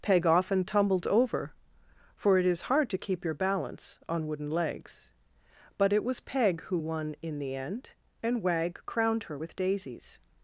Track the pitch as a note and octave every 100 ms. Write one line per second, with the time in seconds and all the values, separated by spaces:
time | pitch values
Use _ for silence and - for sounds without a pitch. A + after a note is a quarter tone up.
0 | - F#3 E3 E3 F#3 F#3+ F#3 G#3 G3+ F#3
1 | - G#3+ B3+ C#3 C#3+ - _ - - -
2 | - _ G#3 F#3 F3+ F3 - C#4+ C4+ F#3
3 | - F3+ E3 D3+ F#3+ G3 C3 - - -
4 | - E3+ D#3 D3+ D3 D#3+ D#3 - - -
5 | - _ _ _ _ - - - G3 G#3
6 | B3 B3+ - C4+ A3 E3+ - F3+ D#3 D#3+
7 | D3+ D3+ E3 D3 C#3 C3+ C3+ A3+ - _
8 | _ _ A#3 B3 F3+ E3 E3+ - - -
9 | A3+ A3+ - C#3+ E3 - F#3 G3 C#3 A2
10 | - - _ _